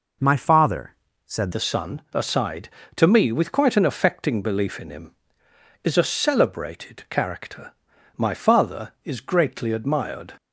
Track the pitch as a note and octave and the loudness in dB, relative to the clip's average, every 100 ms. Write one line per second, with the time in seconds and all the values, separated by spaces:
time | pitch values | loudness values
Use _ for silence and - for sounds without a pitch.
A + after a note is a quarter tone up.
0 | _ _ C#3 C#3 - D#3+ D3 D#2 - _ | _ _ 0 2 4 4 4 0 -8 _
1 | _ _ _ - F#2+ G2 - G2+ E2+ C#3+ | _ _ _ -4 -2 -2 -2 -4 -4 -10
2 | _ C3+ - C3+ G2+ D#2+ G#2 - - - | _ -6 -2 -2 -2 -6 -14 -20 -18 2
3 | E3 A3 C3 A#2+ E3 - C#4+ G#3+ E3 - | 4 6 4 0 -2 2 2 4 2 2
4 | F#3 - - A2+ G#2 G2 G2+ - E2+ D2 | -2 0 -2 -2 -2 -2 -2 -6 -12 -14
5 | D#2+ _ _ _ _ _ _ _ E3+ F3 | -16 _ _ _ _ _ _ _ 0 0
6 | - - - C4+ A#2 F2+ D2+ E2+ - - | 0 0 0 4 2 0 -8 -10 -16 -20
7 | - - F#2+ F2 - - - _ _ _ | -4 -4 -2 -6 -12 -16 -18 _ _ _
8 | _ - A2+ F#2+ - A3+ G#2 D#2 A2 _ | _ -2 -2 2 4 4 2 -6 -12 _
9 | - B2 - F3 D3 - A#2 A2+ C3+ D3 | -10 -10 -2 0 0 -2 -4 -2 -2 -2
10 | F2+ - F#2 - _ | -4 -10 -14 -20 _